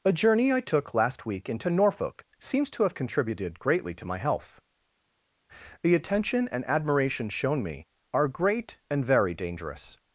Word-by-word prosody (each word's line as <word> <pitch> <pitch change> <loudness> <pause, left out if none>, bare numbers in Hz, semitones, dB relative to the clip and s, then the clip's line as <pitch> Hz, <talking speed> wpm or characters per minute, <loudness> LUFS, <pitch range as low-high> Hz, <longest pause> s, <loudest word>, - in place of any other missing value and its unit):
A 190 - +7
journey 225 +8 +5
I 255 0 +3
took 150 - -1
last 115 +2 +1
week 95 -3 -5
into 115 +10 -3
Norfolk 205 - +1
seems 280 +1 0
to - - -4
have 195 -5 +3
contributed 110 - -3
greatly 90 - +1
to 85 - -14
my 90 +1 -4
health. - - -3 1.3
The 170 +1 +6
attention 215 +8 +1
and 125 0 -4
admiration 140 -5 +1
shown 135 +4 0
me 80 -6 -8 0.3
are 150 - +4
great 200 - -1
and 140 -2 0
very 100 -9 +4
dangerous. 85 0 -8
145 Hz, 160 wpm, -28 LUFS, -, 1.3 s, A